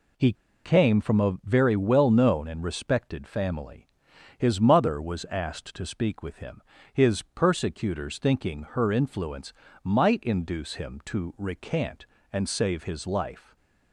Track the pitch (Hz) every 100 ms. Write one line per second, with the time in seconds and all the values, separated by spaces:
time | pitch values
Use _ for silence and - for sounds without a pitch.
0 | _ _ 131 113 _ _ - 165 127 107
1 | - 107 101 92 98 127 131 104 98 131
2 | 139 113 127 80 78 80 87 - - 123
3 | _ 71 71 110 95 78 71 - _ _
4 | _ - - _ 123 95 113 165 107 73
5 | 80 87 - 95 85 - - - 92 -
6 | 113 - - - 65 - _ - - -
7 | 131 101 - - 175 175 98 - 107 78
8 | 73 - 135 131 98 76 76 - 110 110
9 | 139 104 82 69 - _ - - 92 110
10 | 175 233 120 98 82 82 73 - 73 69
11 | - 104 87 - 98 87 - 165 120 -
12 | - _ _ 101 95 - 101 85 - 78
13 | - 95 69 - _ _ _ _ _